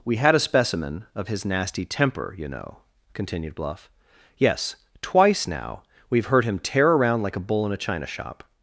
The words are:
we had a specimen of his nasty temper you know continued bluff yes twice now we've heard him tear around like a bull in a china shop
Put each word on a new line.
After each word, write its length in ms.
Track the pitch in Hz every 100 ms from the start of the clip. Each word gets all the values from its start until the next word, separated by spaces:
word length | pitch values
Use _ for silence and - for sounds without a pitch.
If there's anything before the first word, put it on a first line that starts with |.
we 120 | 117 113
had 180 | 147
a 40 | 156
specimen 640 | - 135 117 87 73 80 -
of 120 | 110 104
his 180 | 104
nasty 400 | 101 95 95 -
temper 480 | 90 - 143 - 52 92
you 100 | 73
know 320 | 62 50 - _ _ _
continued 420 | - 101 87 80
bluff 340 | 76 73 76 - _ _ _ _ _
yes 380 | 127 - - - _ -
twice 460 | - 185 202 202 -
now 360 | 73 57 53 _ _ _
we've 180 | 120 104
heard 180 | 127
him 140 | 117 95
tear 320 | - 135 151
around 320 | 156 120 120
like 120 | 98
a 60 | 98
bull 240 | 95 107
in 60 | 104
a 60 | 98
china 280 | - 85
shop 380 | 69 - - - - _